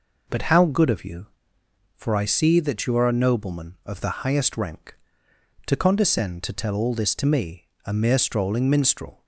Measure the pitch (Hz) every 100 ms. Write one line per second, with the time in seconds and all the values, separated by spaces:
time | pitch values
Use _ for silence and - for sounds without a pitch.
0 | _ _ _ 107 - 165 175 135 151 101
1 | 85 85 101 _ _ _ _ _ _ _
2 | - 107 101 - 156 170 147 110 - 120
3 | 123 120 127 120 101 85 82 - - 101
4 | 98 - 131 143 135 - 92 78 - -
5 | _ _ _ _ _ - - - 185 202
6 | 208 - 98 87 - 104 110 101 117 113
7 | 104 - 139 151 85 90 _ _ - 104
8 | 113 131 - 110 95 113 131 143 135 -
9 | 76 -